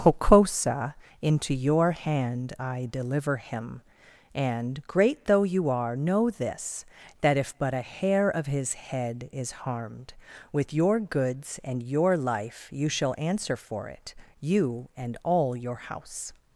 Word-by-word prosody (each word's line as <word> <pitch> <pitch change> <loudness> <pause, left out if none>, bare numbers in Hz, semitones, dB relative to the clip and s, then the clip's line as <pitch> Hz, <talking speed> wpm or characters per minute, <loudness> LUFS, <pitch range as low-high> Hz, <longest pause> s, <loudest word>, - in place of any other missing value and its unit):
Hokosa, 170 -4 +6 0.3
into 155 -1 +2
your 150 +6 +4
hand 130 -5 -2
I 125 -1 -5
deliver 140 +4 -1
him, 115 -2 -9 0.5
and, 130 0 -2
great 215 - +3
though 200 -1 +6
you 185 -5 +1
are, 120 -1 -1
know 195 - +2
this, - - -5 0.3
that 145 -2 +5
if 140 - -1
but 135 -2 -1
a 130 - -1
hair 195 - +2
of 165 -5 -2
his 140 -2 -1
head 120 -1 -6
is 130 0 -7
harmed, 120 +1 -7 0.4
with 145 0 -1
your 195 +8 +4
goods 135 -7 -2
and 125 -3 -4
your 155 +9 +3
life 120 -4 -4
you 150 +2 -2
shall 135 -2 +1
answer 160 - -1
for - - -9
it, - - -14 0.2
you 140 - 0
and 120 -3 -8
all 165 -8 +2
your 120 -1 -8
house." - - -9
140 Hz, 145 wpm, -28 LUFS, 125-165 Hz, 0.5 s, Hokosa